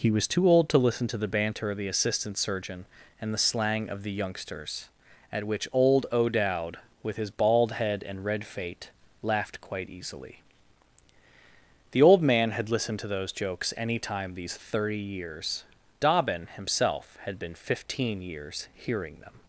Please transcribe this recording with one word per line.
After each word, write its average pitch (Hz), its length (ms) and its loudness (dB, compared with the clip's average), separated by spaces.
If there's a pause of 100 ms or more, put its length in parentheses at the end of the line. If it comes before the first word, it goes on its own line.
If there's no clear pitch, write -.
He 117 80 4
was 107 160 2
too 180 240 4
old 170 200 8
to 143 100 6
listen 123 300 2
to 117 80 -6
the 104 100 -2
banter 104 420 -2
of 101 80 -4
the 101 100 -4
assistant 101 520 -2
surgeon 95 460 -6 (360)
and 107 100 -4
the 107 120 -2
slang 110 440 0
of 101 140 -8
the 101 100 -4
youngsters, 92 760 -8 (440)
at 107 120 -4
which 104 280 -2
old 131 400 6
O'Dowd, 101 640 0 (260)
with 107 140 -4
his 107 120 -4
bald 113 440 4
head 104 360 -2
and 95 160 -8
red 104 180 -2
fate, - 460 -10 (320)
laughed 107 400 -2
quite 95 300 -8
easily. 80 480 -14 (1500)
The 127 100 4
old 180 220 10
man 117 260 6
had 107 220 -2
listened 110 300 -2
to 113 60 -8
those 95 240 -4
jokes - 460 -4
any 117 220 -2
time 95 340 -6
these 90 240 -8 (140)
thirty 107 260 -2
years 90 680 -8 (340)
Dobbin 127 460 2 (100)
himself 95 520 -2 (180)
had 98 120 -6
been 85 160 -8
fifteen 113 680 -4
years 78 520 -10
hearing 82 460 -6
them. - 120 -20 (160)